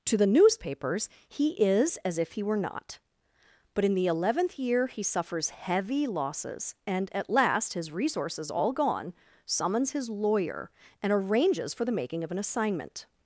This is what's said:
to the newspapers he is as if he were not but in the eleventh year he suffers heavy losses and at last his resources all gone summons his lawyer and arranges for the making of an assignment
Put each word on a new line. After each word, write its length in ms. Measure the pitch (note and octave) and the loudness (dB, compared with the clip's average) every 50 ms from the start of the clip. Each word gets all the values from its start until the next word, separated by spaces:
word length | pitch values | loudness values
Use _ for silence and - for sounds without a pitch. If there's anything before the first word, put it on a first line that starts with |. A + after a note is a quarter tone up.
| _ | _
to 120 | - A#3 | 0 2
the 100 | G3 G3+ | 4 4
newspapers 800 | G3 G#3 D4 G4+ A4 - - - D3+ C#3 _ - C3 D#3+ G#3 - - - - _ | 6 8 8 8 6 6 4 -6 -8 -8 _ -4 -4 -2 -2 -4 -8 -10 -20 _
he 240 | _ - - C#4+ - - - G#3 | _ -4 -2 -2 -2 2 2 2
is 340 | F#3+ F#3+ G3+ C4+ A3 - - - | 4 4 4 2 0 -2 -6 -6
as 140 | F#3 E3+ | -4 -2
if 160 | D#3+ E3 - - | -2 -4 -4 -4
he 100 | G#3+ G3+ | -6 -4
were 140 | G#3 G#3+ | -2 -2
not 420 | G#3 F#3 - - - _ - - - _ _ _ _ _ _ _ _ _ _ _ _ _ _ _ | -2 -2 -4 -6 -10 _ -14 -18 -20 _ _ _ _ _ _ _ _ _ _ _ _ _ _ _
but 120 | - G3 | 0 2
in 80 | G3 G3+ | 2 2
the 140 | F#3 F#3 | 2 2
eleventh 520 | F3+ E3 E3 F3 G#3 A#3+ D#4 F#4 F4+ - - | 2 0 2 0 0 0 0 -2 -2 -2 -4
year 280 | C4 A#3+ A#3+ B3 B3+ | -2 0 2 2 0
he 160 | B3+ - - G3+ | 0 -4 -6 -6
suffers 460 | - - F3+ E3+ - F3 E3 - - | -2 -2 -4 -4 -2 -4 -4 -4 -6
heavy 580 | - - - F#3 F3+ F#3+ G3 G3+ C4+ C#4+ D4 | -8 -8 -4 -2 -2 -2 -2 -2 -2 -2 -2
losses 680 | C4 F#3+ D#3+ C#3 C#3 D3+ - - B2+ - - - - - _ _ | -2 -2 -4 -4 -4 -6 -8 -8 -8 -10 -10 -10 -12 -12 _ _
and 240 | G#3 F#3 F#3 G3 F#3+ - | -4 -2 -2 -2 -4 -4
at 160 | G3 - - | -6 -4 2
last 440 | G#3 C4+ B3+ F3 A#2+ G#3 - - - | 2 2 4 4 2 0 -2 -4 -6
his 180 | F#3 E3 D#3+ | -8 -8 -6
resources 600 | D3 F3 B3+ D#4 - F3+ C#3+ E3 - - D#3 D3+ | -4 -4 -4 -2 -2 -2 -4 -4 -6 -8 2 4
all 220 | F3 E3+ E3+ A3 C4 | 4 4 4 2 2
gone 400 | D#4 D4 A#3+ B2+ F#2+ A2+ F3 - _ _ _ _ _ _ | 2 2 2 2 -2 -4 -8 -12 _ _ _ _ _ _
summons 460 | - - - D#3 F3 G3+ A#3+ C4+ C4 | -4 -2 0 0 2 2 2 0 0
his 180 | - D4 B3+ A3+ | -2 -4 -4 -4
lawyer 600 | A3 G3+ G#3+ G#3 G#3+ G#3 F3+ - C#2 D2 - - _ _ - - _ _ | -4 0 0 2 2 2 0 -2 -4 -8 -10 -12 _ _ -20 -20 _ _
and 120 | - G3+ G#3 | 0 2 2
arranges 600 | G3+ F#3+ F#3+ G#3 A#3 D4+ F#4+ - - C3+ - - | 2 2 2 2 4 4 4 2 0 -2 -6 -4
for 120 | - A#3+ | -4 -2
the 60 | A#3+ | -2
making 320 | A#3 F3 B2 - - E3 E3 | 0 -2 -2 -4 -4 -6 -6
of 80 | D#3+ | -4
an 80 | F3 F#3+ | -4 -6
assignment 680 | G#3 - - B3 G#3+ G#3+ G3 D#3 F2+ - _ - - _ _ _ _ | -6 -4 -2 -2 0 0 -2 -2 -6 -8 _ -18 -18 _ _ _ _